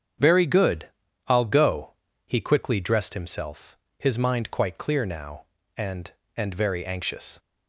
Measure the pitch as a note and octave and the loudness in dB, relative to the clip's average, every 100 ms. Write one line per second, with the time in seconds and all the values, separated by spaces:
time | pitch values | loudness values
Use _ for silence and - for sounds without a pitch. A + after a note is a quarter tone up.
0 | _ _ C#3+ F3+ E3 F3+ D#3 D#2+ - _ | _ _ 4 6 4 4 4 0 -8 _
1 | _ _ - B2 A#2 C3+ C#3+ D#2 - _ | _ _ 2 2 4 4 4 0 -8 _
2 | _ _ _ A#2+ - D3 - G#2+ F2+ A2 | _ _ _ -4 2 0 2 -2 2 0
3 | - G2 F2 - D2+ C#2+ - _ _ _ | 0 -6 -4 -4 -6 -10 -20 _ _ _
4 | C#3 A#2 B2+ B2 A2 - G2 - - D3 | -2 0 0 0 -4 -2 -2 -2 -2 -2
5 | G#2 D#2+ D2 D#2 _ _ _ - G2+ F#2 | -2 -6 -8 -14 _ _ _ -6 -4 -6
6 | F2 _ _ - G2+ F2+ G#2 F2+ F2 F#2 | -10 _ _ -6 -4 0 -2 -2 -4 -6
7 | - - - - _ _ | -6 -6 -10 -12 _ _